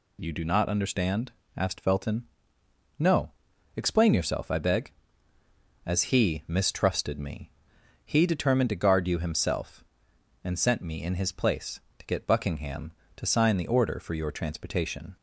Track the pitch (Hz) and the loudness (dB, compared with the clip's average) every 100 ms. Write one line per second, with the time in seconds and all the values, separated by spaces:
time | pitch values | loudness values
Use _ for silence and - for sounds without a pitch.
0 | _ - 82 78 80 95 90 104 98 - | _ -8 -6 -4 0 2 2 0 -2 -2
1 | 90 101 131 _ _ - 95 - - 95 | 0 -2 -4 _ _ -6 -6 -2 0 0
2 | - 110 120 _ _ _ _ _ _ - | 0 -4 -6 _ _ _ _ _ _ 0
3 | 165 147 78 _ _ _ _ - - - | 2 2 0 _ _ _ _ -6 0 4
4 | 226 110 - - - 80 90 98 135 _ | 6 4 2 -4 -2 -2 0 0 -2 _
5 | _ _ _ _ _ _ _ _ - 87 | _ _ _ _ _ _ _ _ -4 -2
6 | - 131 101 78 - 87 98 - 98 - | 2 2 2 0 -2 -2 -2 2 0 0
7 | - 73 71 - - _ _ _ _ _ | -6 -6 -8 -10 -14 _ _ _ _ _
8 | _ 151 170 156 143 131 127 92 101 95 | _ 2 2 2 2 2 2 2 4 4
9 | 90 87 85 78 - 50 - - _ _ | 4 0 0 -2 -2 -2 -6 -16 _ _
10 | _ _ _ _ 90 90 117 120 85 80 | _ _ _ _ -6 -2 0 0 -4 -6
11 | 80 92 95 - 107 78 - - _ _ | -4 -2 -4 -2 -2 -2 -8 -16 _ _
12 | - 87 - 113 101 76 71 65 78 - | -4 -4 2 2 2 -4 -4 -8 -10 -14
13 | _ - - 117 113 98 85 127 113 - | _ -10 -2 2 2 2 2 0 0 -2
14 | - 80 78 - 80 - - 92 80 - | -4 -4 -4 -4 -6 -6 -4 -2 -2 -6
15 | - - | -12 -14